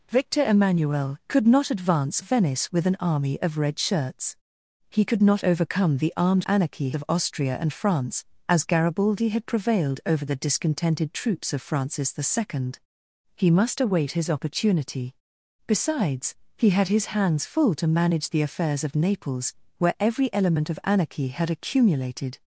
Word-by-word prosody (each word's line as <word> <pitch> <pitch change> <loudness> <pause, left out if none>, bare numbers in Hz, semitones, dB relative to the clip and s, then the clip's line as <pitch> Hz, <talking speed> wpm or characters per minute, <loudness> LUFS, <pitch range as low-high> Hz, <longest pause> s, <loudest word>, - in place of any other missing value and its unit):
Victor 270 +4 +2
Emmanuel 155 - +2
could 275 -5 +3
not 275 +4 +6
advance 180 - 0
Venice 190 - 0
with 170 0 0
an 185 0 +2
"army 145 -6 -1
of 165 -4 -2
red 150 0 -1
shirts;" 150 -11 -2 0.5
he 215 - +2
could 225 -2 0
not 205 0 +5
overcome 175 -3 +1
the 155 +5 -1
armed 185 +1 +2
anarchy 170 -9 0
of 145 -1 -5
Austria 145 -6 -1
and 160 -2 0
France 145 -5 -2 0.2
as 175 -4 +4
Garibaldi 195 +6 +1
had 225 +1 -3
prevailed 195 - -1
over 155 -3 0
the 145 0 -2
discontented 155 +2 -1
troops 205 -10 -3
of 140 - -2
Francis 140 -1 -2
the 145 - -7
Second., 135 - -2 0.6
he 180 - +3
must 200 +11 +3
await 180 - +1
his 170 0 -2
opportunity. 150 - -1 0.5
Besides, 205 - 0 0.2
he 220 -3 +5
had 195 0 +2
his 210 0 +2
hands 185 -8 0
full 285 - +1
to 165 +3 -2
manage 165 -1 +1
the 155 - +1
affairs 150 -1 -2
of 150 -1 -5
Naples, 150 -7 -1 0.2
where 175 0 +2
every 235 +3 +1
element 175 -6 +1
of 165 - -5
anarchy 170 -9 0
had 165 +6 -3
accumulated. 140 - 0
170 Hz, 155 wpm, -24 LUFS, 145-200 Hz, 0.6 s, not